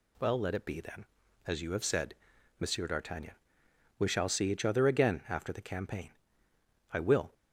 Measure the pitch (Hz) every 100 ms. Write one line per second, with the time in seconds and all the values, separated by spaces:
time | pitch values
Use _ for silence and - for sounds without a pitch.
0 | _ _ 120 123 95 98 - 73 - -
1 | 104 _ _ _ - 80 82 101 - 87
2 | 69 - - - _ _ - - 85 78
3 | - 82 76 - _ _ _ _ _ _
4 | 98 - 92 - 98 98 110 113 135 135
5 | 131 80 - 82 - 85 - 92 95 98
6 | 82 _ _ _ _ _ _ _ _ 87
7 | 87 139 - _ _